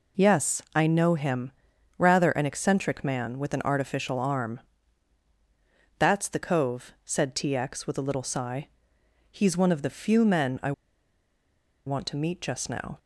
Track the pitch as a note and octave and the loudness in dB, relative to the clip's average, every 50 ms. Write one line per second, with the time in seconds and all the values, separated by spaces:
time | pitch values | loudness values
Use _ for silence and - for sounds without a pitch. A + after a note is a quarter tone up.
0 | _ _ _ - F#3 G#3 G3 D3+ - - - - - _ _ D#3 D#3 D#3+ D#3+ E3 | _ _ _ 4 6 6 6 4 2 -2 -6 -6 -10 _ _ 2 2 4 4 4
1 | E3 E3+ E3+ D3+ C#3+ C#3+ B2+ B2+ B2 C3+ _ _ _ _ _ _ _ _ _ - | 4 4 2 2 0 -2 -2 -4 -6 -10 _ _ _ _ _ _ _ _ _ 2
2 | F3 F3+ F3+ F#3 F3 D#3 - - D3 C#3 - - - G3+ G3 F#3+ - - C#3 - | 4 6 6 6 4 4 2 2 -2 -2 -4 -2 2 2 2 2 2 -2 -4 -2
3 | - D3 C3+ B2+ A#2 A#2 B2 C3+ C#3+ C#3 - C#3 - - C#3+ C#3 C3+ - - C#3 | -2 -2 -2 -2 -4 -4 -4 -6 -4 -4 -4 -2 0 0 0 0 -2 -2 -4 -6
4 | - - C3 B2+ B2 C#3 C#3+ C3 A#2+ A2 A2+ A#2 _ _ _ _ _ _ _ _ | -4 -4 -4 -2 -2 -2 -2 -2 -2 -4 -6 -10 _ _ _ _ _ _ _ _
5 | _ _ _ _ _ _ _ _ _ _ _ _ _ _ _ _ _ _ _ _ | _ _ _ _ _ _ _ _ _ _ _ _ _ _ _ _ _ _ _ _
6 | D3+ E3 G3+ G3+ - - - D3+ - - F#3 E3 C#3 B2 B2 B2+ - - - _ | 2 2 2 2 -2 -6 -6 -6 -2 0 0 0 2 0 -2 -6 -12 -18 -20 _
7 | _ - - - D3+ C3 B2+ - - D3 C#3 B2+ B2 C#3 - - - - C#3+ - | _ -6 -2 -2 -2 -2 -2 -6 -4 -2 -2 -2 -4 -6 -8 -10 -8 -6 -6 -4
8 | C3+ C#3 C#3 C3+ B2 - - C#3+ B2 B2 B2 C3+ D3 _ _ _ _ _ _ _ | -4 -4 -4 -4 -6 -4 -6 -6 -4 -4 -6 -8 -8 _ _ _ _ _ _ _
9 | _ _ _ _ _ _ _ - G#3 F#3+ D#3+ F3 F#3 F3+ E3+ C#3+ D3 C3 - - | _ _ _ _ _ _ _ 0 0 2 2 4 2 2 2 0 -2 -6 -8 -6
10 | - - G#3+ A3+ A#3 G#3+ F#3 E3 C#3+ B2+ C3 B2+ - C#3+ C#3+ _ _ _ _ _ | 0 2 4 4 4 4 4 2 2 0 -2 -4 -4 -4 -4 _ _ _ _ _
11 | _ _ _ _ _ _ _ _ _ _ _ _ _ _ _ _ _ C3+ C#3 C3+ | _ _ _ _ _ _ _ _ _ _ _ _ _ _ _ _ _ -6 -6 -6
12 | - - - C#3+ D3+ E3 F3+ - - - B2+ - - - B2 - - - - - | -6 -6 -4 -4 -4 -4 -4 -6 -6 -6 -6 -6 -6 -6 -6 -8 -8 -10 -12 -14
13 | _ | _